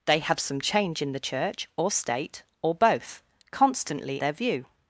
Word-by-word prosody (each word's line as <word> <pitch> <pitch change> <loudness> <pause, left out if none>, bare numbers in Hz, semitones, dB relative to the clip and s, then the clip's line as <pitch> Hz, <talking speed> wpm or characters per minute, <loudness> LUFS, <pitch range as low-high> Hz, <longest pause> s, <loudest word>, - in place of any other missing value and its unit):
They 155 - +7
have 160 0 0
some 140 -1 -2
change 165 0 +1
in 140 - -3
the 135 - -5
Church - - -3
or - - +1
State, - - -2 0.2
or 160 +1 +2
both, 225 +7 +2 0.3
constantly 160 - +1
their 145 +1 0
view. 150 - -2
155 Hz, 170 wpm, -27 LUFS, 140-205 Hz, 0.3 s, They